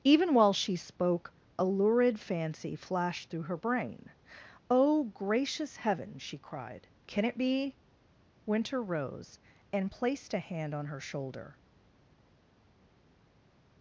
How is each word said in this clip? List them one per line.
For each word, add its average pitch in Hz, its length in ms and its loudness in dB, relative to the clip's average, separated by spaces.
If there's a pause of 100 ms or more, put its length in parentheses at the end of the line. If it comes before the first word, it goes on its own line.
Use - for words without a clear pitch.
Even 302 300 6
while 214 200 8
she 190 220 -2
spoke 175 560 -2 (280)
a 185 60 2
lurid 214 540 4
fancy 160 560 -4
flashed 175 560 -4
through 165 140 -6
her 165 140 -6
brain. 190 480 -4 (640)
"Oh, 277 360 4
gracious 226 720 -4
Heaven!" 147 420 -2
she - 180 -10
cried. 117 500 -12 (200)
"Can 208 180 -2
it 240 100 -2
be" 262 420 -2 (680)
Winter 220 340 -2
rose 156 600 -6 (340)
and 196 180 -2
placed - 440 -4
a 196 60 -2
hand 156 340 -6
on 147 140 -6
her 147 120 -10
shoulder. 131 580 -10 (2250)